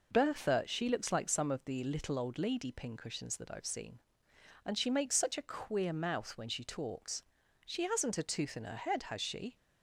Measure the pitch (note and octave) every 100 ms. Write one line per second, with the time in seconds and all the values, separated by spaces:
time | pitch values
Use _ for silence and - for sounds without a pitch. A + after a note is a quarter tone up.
0 | _ A3+ C4 F#3+ - B2 - - A#3+ A#3+
1 | - E3+ - - D3 C3+ - C3 B2+ D3+
2 | - C3+ B2 B2 G3+ B3+ C3 - B2 A2+
3 | A#2 - A#2+ - - G#2 - A#2 A2 A2+
4 | _ _ _ - - - - G#3 B3 C4+
5 | C#4 - B4+ - - - - G#3 F#3 D#3+
6 | E3+ C3+ - - A2+ - A#2+ - B2+ F2+
7 | - - _ _ _ _ - - F4+ -
8 | B3+ - - - D3 A#2+ A2 A2 - F#4+
9 | - G#2+ - - A#3 - _ _